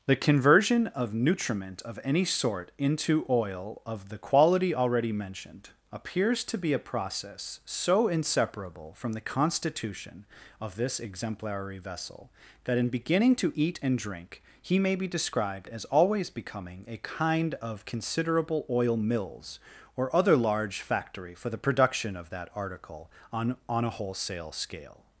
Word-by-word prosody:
The 135 - +7
conversion 190 - +6
of 120 -5 -3
nutriment 110 - -1
of 115 - -10
any 155 +8 +2
sort 105 - 0
into 155 +2 +2
oil 105 -4 -1
of 110 -4 -9
the 110 - -10
quality 165 - +5
already 120 -3 +1
mentioned 100 -3 -8 0.2
appears 225 +6 0
to 225 - -3
be 165 -7 0
a 130 - +1
process - - -6
so 205 +6 +3
inseparable 100 - -1
from 120 -3 -5
the 110 - -7
constitution 115 - -2 0.3
of 110 -3 -8
this 125 +4 -2
exemplary 100 -2 -6
vessel 90 -2 -11 0.3
that 125 -1 +1
in 120 0 +2
beginning 175 - +4
to - - 0
eat 160 +2 0
and 130 -2 +1
drink, 95 -5 -10 0.2
he 185 +2 +1
may 190 0 +3
be 190 0 -3
described 105 - -2
as 115 -1 -9
always 180 +6 +3
becoming 95 -5 -11
a 115 -1 -9
kind 160 +4 0
of 110 -2 -8
considerable 165 +6 -1
oil 120 -1 +2
mills 110 -2 -3 0.4
or 130 +2 -2
other 185 0 +7
large 110 -6 0
factory 90 -1 -5
for 115 +7 -7
the 115 - -6
production 130 -7 +2
of 85 -2 -13
that 90 -2 -8
article 90 -5 -9 0.2
on 115 +2 -2
on 120 0 +1
a 115 - -2
wholesale 95 -6 -6
scale. - - -8
120 Hz, 150 wpm, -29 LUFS, 100-155 Hz, 0.4 s, The